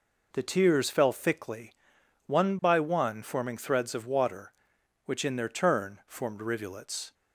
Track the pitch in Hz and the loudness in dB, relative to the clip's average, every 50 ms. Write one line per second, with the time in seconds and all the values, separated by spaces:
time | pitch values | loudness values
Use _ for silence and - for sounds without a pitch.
0 | _ _ _ _ _ _ - 135 127 - - 180 190 180 160 139 120 - - - | _ _ _ _ _ _ -6 -6 -6 0 2 4 6 6 6 4 2 0 4 4
1 | 143 127 113 - - 175 156 - - - 110 113 117 107 _ _ _ _ _ _ | 4 4 4 2 0 0 0 0 -6 -12 -12 -12 -12 -20 _ _ _ _ _ _
2 | _ _ _ _ _ - 139 160 185 196 196 185 - 175 170 165 156 151 175 170 | _ _ _ _ _ 0 2 2 4 4 0 2 4 4 4 4 4 2 0 0
3 | 135 113 107 110 107 - - 131 120 123 117 107 - - 139 127 123 117 - 123 | 0 0 -2 -6 -12 -6 -4 -4 -4 -4 -6 -8 -2 0 0 0 0 -2 -8 -8
4 | 110 120 135 139 131 117 92 98 101 - _ _ _ _ _ _ _ _ _ _ | -6 -2 0 2 2 0 -2 -6 -16 -18 _ _ _ _ _ _ _ _ _ _
5 | _ - 131 - - 143 131 123 117 113 - - - 180 151 107 98 98 101 - | _ -6 -6 -4 -2 -2 -2 -2 -4 -4 -2 2 2 4 4 2 -2 -6 -14 -20
6 | _ _ - - 131 113 107 101 110 113 117 110 107 95 95 104 117 - - - | _ _ -10 -8 -6 -6 -6 -6 -4 -4 -4 -4 -4 -10 -10 -12 -12 -10 -10 -10
7 | - - _ _ _ _ | -10 -12 _ _ _ _